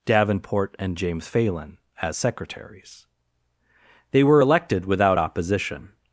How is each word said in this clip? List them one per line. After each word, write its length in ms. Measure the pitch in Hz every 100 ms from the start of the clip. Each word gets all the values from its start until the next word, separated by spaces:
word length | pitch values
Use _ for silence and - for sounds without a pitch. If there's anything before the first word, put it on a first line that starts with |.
Davenport 680 | - 107 104 101 - 101 98 -
and 200 | 98 85
James 300 | 87 82 -
Phelan 500 | 117 113 85 73 - _ -
as 160 | 82
Secretaries. 920 | - 123 - - - - 98 - - _ _ _ _ _ _ _ _ _ _ _
They 120 | 135
were 180 | 139 151
elected 460 | 135 170 - 95
without 340 | 92 95 98 92
opposition. 800 | 80 - 85 98 - 73 92 _ _